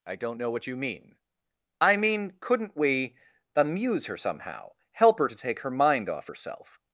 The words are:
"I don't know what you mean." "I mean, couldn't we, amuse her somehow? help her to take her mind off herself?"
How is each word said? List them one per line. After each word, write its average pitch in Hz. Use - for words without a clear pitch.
"I 92
don't 117
know 120
what 117
you 127
mean." 127
"I 202
mean, 208
couldn't 220
we, 135
amuse 170
her 101
somehow? 73
help 226
her 143
to 123
take 120
her 135
mind 131
off 78
herself?" -